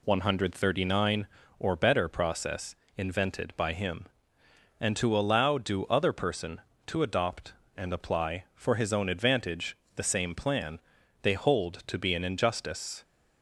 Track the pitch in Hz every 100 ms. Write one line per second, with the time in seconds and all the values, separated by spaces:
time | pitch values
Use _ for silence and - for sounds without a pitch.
0 | - 95 95 95 92 - 98 92 92 98
1 | 104 104 98 - - _ 104 87 110 135
2 | 85 - 85 82 80 71 - - _ -
3 | 95 95 95 - 87 - 80 85 98 82
4 | - _ _ _ _ _ _ _ 107 107
5 | 123 104 101 113 135 147 107 98 - 131
6 | 160 - 90 - 82 82 _ _ - 160
7 | 135 95 90 - - - _ - 92 90
8 | - 87 80 87 - _ - 110 104 104
9 | 95 90 120 131 92 82 - - _ -
10 | - 98 90 85 139 135 80 80 _ _
11 | _ _ 104 98 - 127 87 85 - 92
12 | 92 85 90 92 117 - 78 80 - -
13 | _ _ _ _